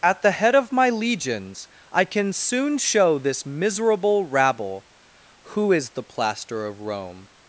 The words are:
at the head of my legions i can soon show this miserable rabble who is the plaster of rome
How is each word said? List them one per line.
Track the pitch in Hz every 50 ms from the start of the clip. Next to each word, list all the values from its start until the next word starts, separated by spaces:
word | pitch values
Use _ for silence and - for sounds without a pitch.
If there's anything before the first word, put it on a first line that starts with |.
| -
at | 175 190 -
the | - 208
head | 175 - 202 233 262
of | 277 254 226
my | 262 254 254 247
legions | 233 214 220 240 240 175 - 131 117 104 95 95 95 - - _ - - - -
i | - 180 190
can | - - 214 202 196
soon | 180 - - - 247 254 269 294 294 269
show | - - - 214 190 170 156 139
this | 131 139 131 - -
miserable | 143 139 151 180 220 202 202 226 226 220 190 185 208 208 202 190
rabble | 147 131 135 135 135 123 113 104 98 95 98 - _ _ _ _ _ _ _ - - _ _
who | _ - - 208 214 202
is | 185 160 131 -
the | _ 131
plaster | 120 - - - 117 107 104 - - - 117 110 107
of | 104 101 101
rome | 104 107 104 101 95 90 90 92 98 98 _ _ _